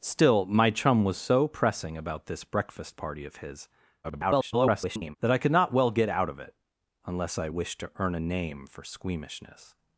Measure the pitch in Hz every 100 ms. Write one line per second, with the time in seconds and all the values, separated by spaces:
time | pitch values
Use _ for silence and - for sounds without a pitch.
0 | - - 151 110 92 107 113 107 143 117
1 | 98 90 - 127 147 - 117 - 80 80
2 | 80 78 - - - 104 - - 76 -
3 | 80 76 71 - 73 71 - _ _ _
4 | 80 73 92 139 - 117 127 101 90 -
5 | 78 76 113 127 143 165 180 123 127 110
6 | 107 90 85 69 - _ _ _ _ _
7 | - 90 85 - 80 82 85 - 85 -
8 | 95 85 82 90 82 71 69 - - -
9 | 95 85 71 - - - - _ _